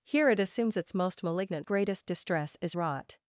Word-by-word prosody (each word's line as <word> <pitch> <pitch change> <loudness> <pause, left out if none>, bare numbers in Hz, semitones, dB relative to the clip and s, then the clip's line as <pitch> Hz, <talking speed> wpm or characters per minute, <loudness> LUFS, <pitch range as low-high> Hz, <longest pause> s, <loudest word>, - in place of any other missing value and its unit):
Here 295 -1 +5
it 220 -4 +5
assumes 215 +2 +1
its 175 -1 -3
most 185 -1 -1
malignant 170 -2 -2
greatest 200 +3 0
distress 165 -4 -2
is 175 -1 -3
wrought. 165 -6 -3
185 Hz, 175 wpm, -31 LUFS, 170-200 Hz, -, Here